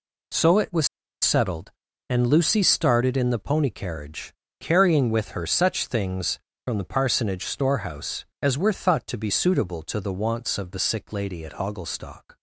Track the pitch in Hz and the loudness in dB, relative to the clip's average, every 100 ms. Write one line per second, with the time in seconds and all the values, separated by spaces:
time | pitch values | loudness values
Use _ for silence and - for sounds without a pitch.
0 | _ _ _ - 165 196 - 170 147 _ | _ _ _ 2 4 4 2 -2 -2 _
1 | _ _ - 143 101 82 - _ _ _ | _ _ 0 2 0 -4 -8 _ _ _
2 | _ 123 120 156 165 220 190 - 147 120 | _ 2 4 4 4 2 2 2 4 4
3 | 127 127 127 120 - 156 143 - 95 78 | 2 2 0 -2 0 0 0 -2 -6 -6
4 | 73 78 - _ _ _ - 170 190 156 | -8 -12 -14 _ _ _ 0 4 6 4
5 | 123 110 - - 85 - 180 - - 117 | 4 2 0 -6 -2 2 2 0 -2 0
6 | 95 92 90 - _ _ - 110 95 131 | 0 -2 -4 -6 _ _ -4 -2 0 0
7 | 135 - 107 92 - - 135 135 92 73 | 0 0 -2 -2 -6 -2 0 0 -4 -8
8 | - - - _ 143 131 202 - - 151 | -8 -10 -12 _ -2 2 0 2 0 0
9 | - 107 107 - 175 165 92 85 - 107 | -2 -4 -2 0 2 2 0 -4 -4 -4
10 | 98 95 110 113 - - 92 92 - 107 | -2 -2 -2 -2 -4 -6 -6 -4 -2 -4
11 | - 104 101 87 78 - 98 98 90 - | -4 -4 -4 -6 -8 -6 -6 -4 -8 -8
12 | 71 67 _ - | -10 -14 _ -20